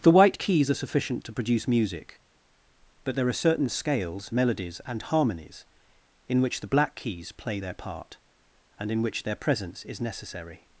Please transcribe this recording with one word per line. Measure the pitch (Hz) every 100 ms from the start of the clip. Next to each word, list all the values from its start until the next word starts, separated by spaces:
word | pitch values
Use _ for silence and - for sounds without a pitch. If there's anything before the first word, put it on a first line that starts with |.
The | 165
white | 175 196 -
keys | - 170 135
are |
sufficient | 139 - 143 - 123
to | -
produce | 110 113 117 131
music, | 120 104 87 - - _ _ _ _ _ _ _ _
but | -
there | 131 127
are |
certain | 113 165 160 131
scales, | - - 131 87 92 -
melodies, | 120 127 107 90 85
and | - 113
harmonies, | - 160 135 85 78 - - _ _ _ _ _ -
in | 127
which | 127 -
the | 104
black | 139 147
keys | - 123 87 82
play | - - 101
their | 95
part, | 90 104 82 - - _ _ _ _ _ -
and | 107
in | 110
which | 113 -
their | -
presence | 104 - 120 92 - 104
is | 101
necessary. | 117 - 101 92 85 82 _ _